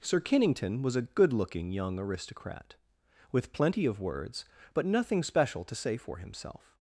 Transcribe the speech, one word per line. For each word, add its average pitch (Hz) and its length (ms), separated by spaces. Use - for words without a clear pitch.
Sir - 160
Kennington 139 640
was 131 140
a 123 80
good 151 320
looking 90 380
young 95 280
aristocrat, - 760
with 123 200
plenty 160 360
of 107 120
words, 87 460
but 160 120
nothing 202 380
special 135 400
to - 120
say 113 200
for - 220
himself. - 580